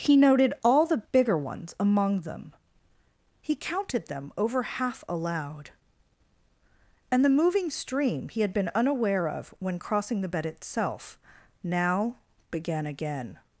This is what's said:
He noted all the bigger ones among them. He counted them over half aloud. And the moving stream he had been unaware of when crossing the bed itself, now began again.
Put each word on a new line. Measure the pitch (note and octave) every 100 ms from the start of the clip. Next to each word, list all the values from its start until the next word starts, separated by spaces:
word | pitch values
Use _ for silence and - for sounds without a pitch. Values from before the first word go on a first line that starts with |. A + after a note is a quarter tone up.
He | - C#4+
noted | C#4 C4 C4 -
all | B3 C4+ D#4+
the | D4
bigger | - C4 B3 E3
ones | C3+ - E3 -
among | G3+ G3+ G3 G3
them. | D#3+ - - _ _ _ _ _ _ _ _ _
He | -
counted | D4+ - F4 G4 A#3+ -
them | C#3 C#3
over | - A3 B3+
half | A#3 - B3+ A#3 -
aloud. | E3+ E3+ E3+ D3 D3+ C#3+ _ _ _ _ _ _ _ _ _ _ _ _ _ _
And | B3+
the | C#4 C4+
moving | E4+ F#4 F4
stream | - - C4 C#4 D#3 D3
he | A3+
had | G#3
been | G3+ F#3+
unaware | A3 B3+ C#4 G#3+ G3 E3
of | C#3 - -
when | F#3 F3+
crossing | - G#3 - G#3+
the | F#3
bed | E3 D#3
itself, | D#3 - A#3 E3+ G#2+ - - - - _ _
now | F3 F3 F3 F#3 A#3 A#3+ _ _ _
began | D#3+ D#3+ D#3 D3+
again. | C#3 D3+ C#3+ A#2 F2 _ _